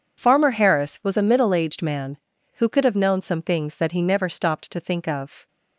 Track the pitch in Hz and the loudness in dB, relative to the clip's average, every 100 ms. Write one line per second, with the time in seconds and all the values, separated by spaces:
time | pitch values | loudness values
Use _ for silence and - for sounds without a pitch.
0 | _ _ 240 277 294 220 202 147 143 - | _ _ 2 4 2 2 2 2 0 -4
1 | 196 202 202 254 226 175 160 - 156 143 | -2 0 2 2 4 2 0 -4 -4 -4
2 | 135 143 _ _ _ _ 233 277 254 202 | -6 -12 _ _ _ _ 0 2 2 2
3 | 190 190 - 165 - 170 151 - 160 175 | 0 0 -2 -6 -2 -4 -4 -4 -4 -2
4 | 175 190 180 - 170 156 - 170 - 175 | 0 0 -2 -2 -2 -4 -6 -10 -6 -4
5 | 165 143 135 - _ _ _ | -4 -6 -8 -16 _ _ _